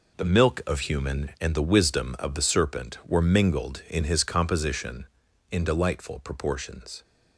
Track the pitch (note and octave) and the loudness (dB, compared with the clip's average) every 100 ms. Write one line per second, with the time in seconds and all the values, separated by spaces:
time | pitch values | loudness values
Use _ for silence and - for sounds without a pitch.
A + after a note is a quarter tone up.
0 | _ - F2+ G2 B2+ - - D2 - D2 | _ -4 4 6 6 4 -6 -4 -2 -2
1 | C2+ C#2 D2 - E2 D2+ D2+ G#2+ D#2+ - | -2 -2 -6 -4 -2 0 4 4 4 0
2 | B1+ B1+ D#2+ C#2+ - F#2+ D2+ B1 A#1+ - | -4 -6 -6 -2 0 2 0 -2 -10 -16
3 | - E2+ E2+ G2 G2 D2 C2 C2+ - E2 | -2 2 4 6 4 0 -4 -10 -6 -4
4 | D2+ D#2+ - F2 E2 E2 D2+ C2 A#1 A#1+ | 0 0 0 0 0 -2 -2 -4 -8 -12
5 | C2+ _ _ _ _ F2 D#2+ D#2+ F2+ - | -16 _ _ _ _ -4 -2 0 0 -2
6 | - C2+ - C#2 D2+ C#2 - - - - | -10 -12 -12 -6 -4 -4 -8 -14 -16 -18
7 | _ _ _ | _ _ _